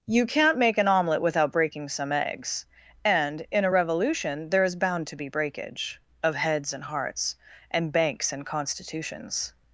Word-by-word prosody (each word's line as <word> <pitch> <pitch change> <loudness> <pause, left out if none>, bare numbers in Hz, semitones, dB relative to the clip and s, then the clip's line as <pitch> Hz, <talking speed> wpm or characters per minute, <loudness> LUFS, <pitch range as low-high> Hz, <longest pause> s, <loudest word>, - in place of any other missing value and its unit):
"You 235 +2 +4
can't 310 +6 +5
make 230 -4 +4
an 205 - +4
omelet 180 -5 +4
without 160 -4 +2
breaking 150 -3 0
some 140 -1 -4
eggs," 145 - -2 0.4
and 150 +2 +2
in 205 -2 +3
a 185 - +3
revolution 170 - 0
there 190 0 +5
is 180 -1 0
bound 175 -4 0
to - - -10
be 145 -2 -7
breakage 150 0 -4 0.2
of 160 -1 +2
heads 150 -3 0
and - - -9
hearts, - - -3 0.3
and 165 -2 -1
banks 160 -3 +2
and 140 +1 -9
constitutions. 155 +1 -5
160 Hz, 165 wpm, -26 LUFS, 150-190 Hz, 0.4 s, can't